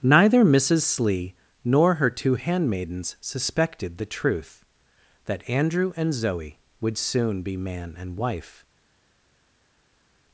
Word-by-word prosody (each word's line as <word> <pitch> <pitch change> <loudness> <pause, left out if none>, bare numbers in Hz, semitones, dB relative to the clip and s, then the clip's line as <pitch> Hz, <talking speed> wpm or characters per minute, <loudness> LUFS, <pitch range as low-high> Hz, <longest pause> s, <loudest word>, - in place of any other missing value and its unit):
Neither 205 - +8
Missus 145 -1 +5
Slee 95 -10 0 0.3
nor 155 +9 +5
her 140 -6 +2
two 125 +2 -1
handmaidens 95 - -3
suspected 130 - -3
the - - -4
truth, - - -4 0.6
that - - -6
Andrew 165 +8 +1
and 160 -1 0
Zoe 90 - -4 0.2
would 110 -1 -3
soon 110 -4 -1
be 95 +1 -6
man 90 -3 -8
and 90 0 -10
wife. 115 -7 -6
120 Hz, 115 wpm, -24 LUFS, -, 0.6 s, Neither